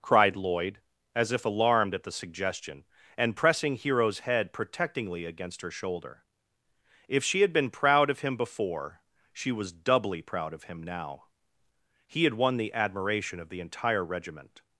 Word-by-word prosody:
cried 95 Hz, -, +7 dB
Lloyd, 95 Hz, -1 st, -3 dB, 0.4 s
as 115 Hz, 0 st, +2 dB
if 125 Hz, -, -1 dB
alarmed 110 Hz, -1 st, +4 dB
at -, -, -4 dB
the -, -, -9 dB
suggestion, 85 Hz, -5 st, -6 dB, 0.3 s
and 115 Hz, -2 st, +1 dB
pressing 160 Hz, -3 st, +4 dB
Hero's 115 Hz, -5 st, +1 dB
head 125 Hz, -1 st, 0 dB
protectingly 110 Hz, -, -4 dB
against 90 Hz, +2 st, -10 dB
her 90 Hz, -, -8 dB
shoulder. 90 Hz, 0 st, -8 dB, 0.8 s
If 135 Hz, 0 st, +1 dB
she 190 Hz, +7 st, +3 dB
had 205 Hz, -4 st, +6 dB
been 130 Hz, -5 st, +3 dB
proud 145 Hz, +3 st, +6 dB
of 140 Hz, -, 0 dB
him 135 Hz, -4 st, -2 dB
before, 120 Hz, -1 st, -5 dB, 0.3 s
she 130 Hz, -, -3 dB
was 105 Hz, -6 st, -5 dB
doubly 95 Hz, 0 st, +2 dB
proud 80 Hz, -3 st, -6 dB
of 80 Hz, -, -14 dB
him 85 Hz, -2 st, -12 dB
now. 80 Hz, -6 st, -9 dB, 0.8 s
He 165 Hz, +2 st, +1 dB
had 155 Hz, -, +5 dB
won 130 Hz, +2 st, +2 dB
the 110 Hz, -3 st, -3 dB
admiration 105 Hz, -3 st, -1 dB
of 85 Hz, -, -13 dB
the 90 Hz, +2 st, -10 dB
entire 85 Hz, -2 st, -1 dB
regiment. -, -, -10 dB
105 Hz, 160 wpm, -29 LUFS, 90-130 Hz, 0.8 s, cried